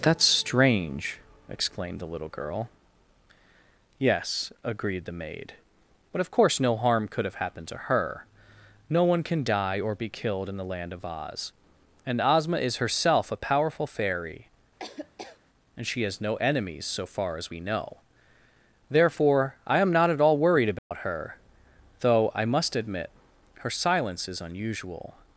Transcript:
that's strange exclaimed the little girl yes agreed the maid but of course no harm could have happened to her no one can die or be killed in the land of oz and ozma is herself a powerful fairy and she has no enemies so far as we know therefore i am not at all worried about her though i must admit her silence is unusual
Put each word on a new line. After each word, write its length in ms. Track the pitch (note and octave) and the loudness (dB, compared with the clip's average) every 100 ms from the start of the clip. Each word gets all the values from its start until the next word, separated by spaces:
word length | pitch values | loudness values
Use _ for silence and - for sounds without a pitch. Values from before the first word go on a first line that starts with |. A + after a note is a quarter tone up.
that's 240 | D#3 D#3+ | 4 4
strange 920 | - - - A#2+ C3 G#2+ E2 C#2 - - - - - | 4 2 2 4 6 4 0 -6 -8 -12 -20 -20 -16
exclaimed 520 | G2+ - - F2 E2+ | -6 -4 -4 -6 -6
the 80 | D#2+ | -8
little 220 | E2 D#2 | -8 -8
girl 420 | - D2 G#2 A#2 _ _ _ _ _ _ _ _ _ _ _ _ _ | -8 -6 -6 -8 _ _ _ _ _ _ _ _ _ _ _ _ _
yes 520 | C3 F2+ - - - - | 2 4 -2 -8 -8 -8
agreed 400 | - G#2 G#2 F#2 | -8 -4 -4 -4
the 80 | F2 | -6
maid 440 | F2 D#2+ E2 - - _ _ _ _ _ | -8 -8 -10 -14 -18 _ _ _ _ _
but 80 | F3 | -4
of 80 | F3+ | 0
course 280 | - G3+ - | 4 4 4
no 200 | B2+ A2+ | 2 2
harm 280 | A#2+ A2+ G#2+ | 2 2 0
could 200 | - G2 | -2 -4
have 100 | - | -4
happened 320 | F#2 - E2 | -6 -6 -12
to 80 | - | -12
her 500 | - A#2+ E2 - - - - - - - _ | 0 0 0 -6 -16 -20 -20 -20 -20 -20 _
no 160 | E3 | 2
one 200 | F3 E3+ | 4 2
can 200 | D#3 E3 | 0 -2
die 340 | A#2+ G#2 F#2+ G2+ | 2 0 0 -2
or 160 | G#2 | -2
be 140 | G#2 A2+ | -4 -8
killed 400 | - A#2 F#2+ F#2+ | -6 -4 -2 -4
in 80 | G2 | -6
the 80 | |
land 300 | F#2 F2+ F2 | -6 -6 -8
of 100 | F2 | -8
oz 480 | F2 D#2+ D2+ - - _ _ _ _ _ - | -10 -8 -10 -10 -12 _ _ _ _ _ -4
and 160 | A#2+ | 0
ozma 380 | A2+ D#3+ D#3 E3+ | 4 2 2 -2
is 180 | B2 - | -2 -2
herself 520 | A#2 - E3+ C#3+ - | -4 0 2 2 0
a 160 | G#2+ - | -6 0
powerful 400 | C#3 D#3 - | 0 0 -4
fairy 640 | D3+ - G2+ F2 E2 D#2 - _ _ _ - - - - - - _ _ _ - | -8 -2 -2 -2 -6 -12 -20 _ _ _ -14 -14 -16 -16 -18 -18 _ _ _ -10
and 100 | A#2 | -6
she 160 | C3+ | -2
has 180 | G#2 - | -4 -2
no 140 | G#2+ G#2+ | -4 0
enemies 480 | B2+ D3 F#2+ D2+ | 0 0 -4 -8
so 220 | - - F#2 | -8 -8 -6
far 300 | - F#2+ E2 | -4 -4 -4
as 160 | - | -8
we 100 | E2+ | -10
know 380 | F2+ G#2+ - - _ _ _ _ _ _ _ _ _ | -4 -4 -4 -14 _ _ _ _ _ _ _ _ _
therefore 680 | C#3+ E3+ - D3+ C#3 C3+ - - | 4 4 4 4 4 2 -4 0
i 120 | D3+ | 2
am 140 | G3 | 4
not 160 | E3 E3+ | 4 4
at 140 | D3 | 6
all 160 | D3+ D3 | 4 6
worried 320 | E3 E3 A2 | 4 4 4
about 340 | F2+ _ - | 0 _ -8
her 340 | G2 E2 - - - _ - - - _ | -6 -6 -8 -14 -20 _ -20 -20 -20 _
though 320 | B2 A2+ A2 | 4 6 4
i 120 | - A2 | 2 2
must 300 | C#3 - B2 | 2 0 -4
admit 340 | G#2+ F#2+ - - _ _ _ - | -4 -6 -8 -14 _ _ _ -10
her 120 | A#2+ | -8
silence 560 | - F3 F3+ A2+ F2 - | -2 2 2 0 -4 -8
is 140 | F2 | -8
unusual 760 | E2+ F2+ A2 G#2+ F2+ E2+ - - _ | -8 -6 -6 -6 -8 -10 -12 -18 _